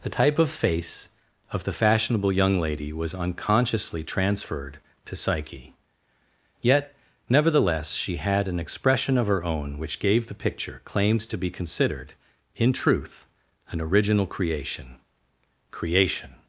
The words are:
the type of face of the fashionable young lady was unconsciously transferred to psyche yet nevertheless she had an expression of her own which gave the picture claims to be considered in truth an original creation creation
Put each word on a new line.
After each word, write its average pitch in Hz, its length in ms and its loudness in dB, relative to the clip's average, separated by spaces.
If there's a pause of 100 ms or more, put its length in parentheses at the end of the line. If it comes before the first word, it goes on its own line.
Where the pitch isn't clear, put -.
the - 80 -6
type 143 300 2
of 160 120 4
face - 600 -2 (400)
of - 140 -4
the 95 100 -4
fashionable 107 580 2
young 95 260 4
lady 76 340 -2
was 80 220 -4
unconsciously 92 880 0
transferred 82 760 -2 (260)
to - 120 -10
psyche 76 580 -4 (880)
yet 143 320 2 (340)
nevertheless 123 640 2
she - 240 -4
had 98 320 0
an 87 120 -2
expression 131 580 0
of 113 100 0
her 95 160 0
own 73 340 -2
which - 220 -6
gave 113 280 2
the - 140 -14
picture - 440 -4
claims 107 400 0
to 104 120 -6
be 87 120 -2
considered 82 640 -4 (420)
in 120 160 4
truth - 540 0 (460)
an 82 100 -4
original 101 460 2
creation 73 680 -6 (720)
creation 90 640 0 (140)